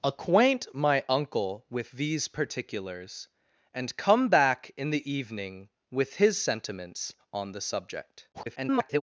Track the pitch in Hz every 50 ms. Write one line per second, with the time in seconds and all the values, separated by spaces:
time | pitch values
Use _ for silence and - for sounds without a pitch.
0 | - 139 - - - - 170 208 240 269 269 247 - - - 135 151 147 143 135
1 | - - 131 143 147 - - 117 101 95 98 110 _ _ 120 120 117 - - 123
2 | 147 151 160 151 - - - - 147 - - 127 120 - 110 104 95 95 90 90
3 | 90 95 - - - _ _ _ _ _ _ _ _ _ _ 127 127 123 - -
4 | - 196 208 240 262 226 180 151 139 135 127 - - - - - 135 151 151 143
5 | 143 143 143 139 131 104 110 104 98 95 95 95 98 - _ _ _ _ 127 131
6 | 135 - - - 202 220 196 - - - 113 110 - - 101 92 90 87 - -
7 | - - - _ _ _ - 101 101 98 95 101 - - - 98 90 - - 76
8 | - _ _ - - _ _ - - 117 - - 131 - 269 247 - - - 147
9 | _ _